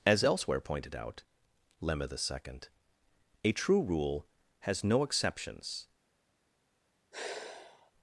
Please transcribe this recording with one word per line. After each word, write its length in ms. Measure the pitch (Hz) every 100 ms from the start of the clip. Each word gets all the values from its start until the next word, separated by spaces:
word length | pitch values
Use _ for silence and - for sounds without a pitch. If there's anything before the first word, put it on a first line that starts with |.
As 200 | 98 107
elsewhere 360 | 127 185 - 67
pointed 360 | - 73 -
out 260 | 64 57 - _ _ _ _ _ _
(Lemma 300 | 78 78 69
the 80 | 67
Second.), 520 | - 69 - 65 - _ _ _ _ _ _ _
a 80 | 107
true 320 | - - 202
rule 420 | 120 82 71 73 - _ _ _
has 220 | - 98
no 200 | 101 120
exceptions. 840 | 143 - 95 - - 50 - - - _ _ _ _ _ _ _ _ _ _ _ _ - - - - - - - _ _